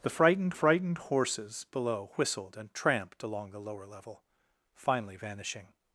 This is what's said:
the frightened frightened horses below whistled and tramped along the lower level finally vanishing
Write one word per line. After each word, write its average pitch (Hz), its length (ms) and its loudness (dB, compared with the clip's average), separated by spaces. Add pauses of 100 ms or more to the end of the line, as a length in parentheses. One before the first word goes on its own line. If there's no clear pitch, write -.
the 127 60 0
frightened 180 440 6
frightened 170 460 4
horses 117 720 -2
below 117 440 -2
whistled 101 400 -2
and 107 160 -14
tramped 110 520 -2
along 104 260 -6
the 101 100 -14
lower 104 260 -10
level 104 360 -16 (540)
finally 110 400 -2
vanishing 101 540 -10 (240)